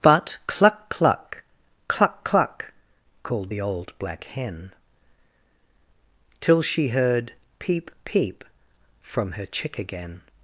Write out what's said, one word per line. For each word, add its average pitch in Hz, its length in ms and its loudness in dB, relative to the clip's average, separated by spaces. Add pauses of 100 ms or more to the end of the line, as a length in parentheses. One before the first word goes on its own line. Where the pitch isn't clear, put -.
But 156 440 4
"Cluck - 420 4
cluck! - 540 0 (440)
Cluck - 360 0
cluck!" - 500 0 (480)
called 98 300 -6
the 101 120 -8
old 95 380 -6
black 87 260 -8
hen 95 480 -10 (1700)
Till 165 220 4
she 151 260 -2
heard 120 440 0 (260)
"Peep, 170 320 -4 (140)
peep!" 123 400 -2 (580)
from 98 300 -4
her 95 160 -8
chick - 340 -8
again. 87 420 -12 (240)